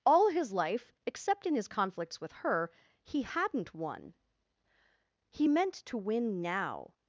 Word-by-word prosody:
All 375 +7 +9
his 340 - 0
life, 215 +6 -1
except 400 0 -1
in 330 -5 +3
his 215 -5 -1
conflicts 190 -5 -2
with 160 - -9
her, 165 0 +2 0.3
he 295 - -1
hadn't 295 - -1
won. 160 -1 -7 1.2
He 300 +1 +2
meant 355 +5 +4
to 245 - -5
win 215 -3 0
now. 180 +1 -3
230 Hz, 145 wpm, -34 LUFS, -, 1.2 s, All